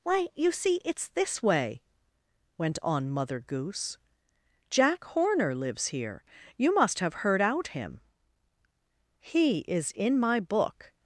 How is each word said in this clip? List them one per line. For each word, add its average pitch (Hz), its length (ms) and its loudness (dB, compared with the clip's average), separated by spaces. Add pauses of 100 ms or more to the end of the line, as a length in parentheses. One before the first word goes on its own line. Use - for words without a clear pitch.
"Why, 359 320 0
you 339 160 2
see 359 320 0
it's - 260 -6
this - 340 -2
way," 135 380 2 (760)
went 160 240 -2
on 139 280 0
Mother 139 300 -2
Goose. 135 580 -6 (720)
"Jack 285 340 2
Horner 330 500 2
lives 127 340 -4
here. 113 360 -6 (340)
You 294 160 2
must 311 260 2
have 175 160 -2
heard 196 260 2
out 254 260 0
him. - 340 -10 (1160)
He 302 480 2
is 170 240 -2
in 254 280 0
my 233 200 2
book. - 540 -2 (120)